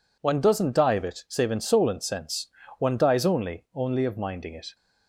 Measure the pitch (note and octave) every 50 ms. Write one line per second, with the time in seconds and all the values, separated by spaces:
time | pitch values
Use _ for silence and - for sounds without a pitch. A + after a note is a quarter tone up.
0 | _ _ _ _ - C#3+ D3 C#3+ C3+ G#3+ G#3+ G#3 G3 C#3 A#2+ D#3 D3+ C3+ A2 G2
1 | F2 F2 - - - _ - - B2+ A2 A2+ G#2+ - - A#3 A3 F#3 A#2 F#2+ -
2 | - - G#2 F2+ D#2 D#2 - - - _ _ - - - - _ C3 C3 B2+ A#2
3 | D3+ C#3 B2+ B2+ B2+ F#3 F#3 C3+ G2+ G2 G2+ G2+ _ _ _ C#3+ B2+ B2+ B2+ B2+
4 | C3 B2 G#2+ G#2+ G2+ F#2+ F#2 F2 E2 E2+ D#2+ D#2+ - - - _ _ _ _ _
5 | _